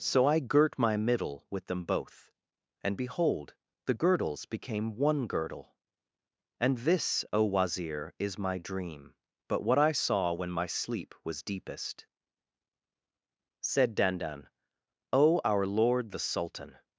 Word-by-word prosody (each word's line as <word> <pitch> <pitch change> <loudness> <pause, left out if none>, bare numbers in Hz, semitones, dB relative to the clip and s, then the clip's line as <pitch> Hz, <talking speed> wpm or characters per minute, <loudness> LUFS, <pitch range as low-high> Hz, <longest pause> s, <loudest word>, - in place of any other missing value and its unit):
So 130 -1 +5
I 150 +3 +5
girt 145 +2 +4
my 110 -3 +3
middle 110 -10 -1
with 95 -2 -6
them 90 -1 -4
both - - -4 0.5
and 100 0 -1
behold, 125 - -1 0.3
the 130 - +2
girdles 165 - +1
became 110 0 -4
one 145 -2 +2
girdle; 80 -3 -5 0.8
and 125 +1 +2
this, 160 +8 +2
O 110 +1 +5
Wazir, 90 -6 -1
is 100 -2 -3
my 95 -2 -2
dream 85 -6 -8 0.3
but - - 0
what - - +3
I 150 +2 +6
saw 95 - +2
when 90 +1 -4
my 90 0 -1
sleep 85 - -4
was 80 -2 -4
deepest." 100 -2 -7 1.5
Said 125 -5 +2
Dandan, 90 -8 -1 0.6
"O 155 +6 +6
our 100 -2 +2
Lord 115 +2 +2
the - - -7
Sultan! 85 -1 -4
105 Hz, 135 wpm, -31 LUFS, 90-130 Hz, 1.5 s, I